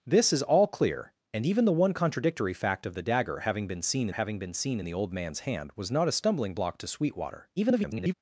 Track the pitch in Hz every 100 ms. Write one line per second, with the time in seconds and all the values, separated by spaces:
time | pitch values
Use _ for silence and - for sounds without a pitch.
0 | - 180 - 143 131 160 202 - 113 67
1 | - _ _ 107 135 208 226 165 190 180
2 | 170 135 156 165 98 92 104 95 98 92
3 | 87 120 107 71 110 104 98 90 - 135
4 | 113 90 104 104 92 85 139 117 85 85
5 | 101 92 85 76 - 95 73 - 98 139
6 | 170 - 214 180 101 92 87 - 101 -
7 | 151 - 76 - - - 214 240 202 113
8 | 180 185